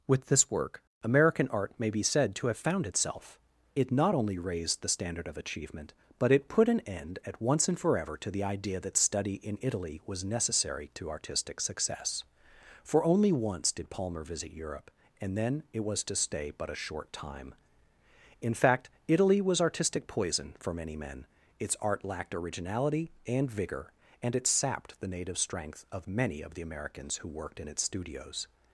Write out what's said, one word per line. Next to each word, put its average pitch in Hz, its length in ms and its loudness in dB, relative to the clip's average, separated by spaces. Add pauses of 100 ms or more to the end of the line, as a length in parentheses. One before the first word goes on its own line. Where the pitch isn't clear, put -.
With 131 180 4
this - 240 4
work, 82 320 -2 (220)
American 147 460 6
art 104 300 -2
may 110 120 2
be 107 100 0
said 113 340 4
to - 120 0
have 117 100 2
found 180 300 0
itself. - 520 -2 (360)
It 127 160 2
not 160 240 6
only 104 240 2
raised 85 420 -2
the - 80 -4
standard 85 400 -2
of - 80 -8
achievement, 76 560 -8 (260)
but 123 140 6
it 135 160 6
put 226 220 6
an 233 100 4
end 87 460 -8
at - 160 -8
once 139 260 4
and 180 100 0
forever 85 400 2
to 101 140 -6
the 98 120 -2
idea 98 360 -2
that 92 160 -4
study 101 400 2
in 104 240 -6
Italy 90 460 -4
was 92 180 -6
necessary 80 680 0
to 85 160 -8
artistic - 500 -6
success. - 640 -4 (580)
For 156 220 4
only 196 280 6
once 107 400 0
did 82 180 -10
Palmer 87 340 -4
visit 80 280 -8
Europe, 76 380 -10 (300)
and 95 160 -2
then 123 280 0 (100)
it 113 100 -2
was 101 200 -2
to 98 120 -6
stay 73 400 -4
but 78 140 -6
a 73 60 -6
short - 360 -8
time. 67 420 -10 (840)
In 113 140 -2
fact, 127 340 4 (180)
Italy 190 360 6
was 185 180 2
artistic - 480 0
poison 80 500 -2
for - 140 -4
many 80 240 -6
men; 69 300 -10 (340)
its 107 220 -4
art 101 240 0
lacked 98 280 -6
originality 107 800 -2 (140)
and 127 260 0
vigor, 90 400 -6 (300)
and 120 120 0
it 123 120 0
sapped - 560 0
the 101 60 -4
native 90 300 -6
strength - 540 -6
of 92 160 -8
many 98 320 -2
of 80 140 -10
the 87 80 -8
Americans 73 560 -8
who 85 100 -10
worked 78 320 -8
in 73 80 -10
its 73 140 -6
studios. 73 680 -8 (260)